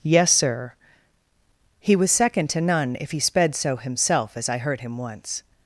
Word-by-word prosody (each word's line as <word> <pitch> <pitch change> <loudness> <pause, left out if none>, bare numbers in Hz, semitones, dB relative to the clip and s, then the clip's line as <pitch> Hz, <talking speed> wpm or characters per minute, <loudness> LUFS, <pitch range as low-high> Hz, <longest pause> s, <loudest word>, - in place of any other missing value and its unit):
Yes, 170 +2 +5
sir. 125 -4 +2 1.1
He 205 - +3
was 190 -1 +2
second 225 -10 +2
to 160 - -2
none 160 -7 0
if 155 - -10
he 155 - -5
sped 165 +1 +2
so 135 -1 -2
himself, 125 -4 -1
as 115 0 -4
I 120 - -2
heard 130 +1 -5
him 120 -1 -10
once. 120 -4 -9
140 Hz, 180 wpm, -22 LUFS, 125-170 Hz, 1.1 s, Yes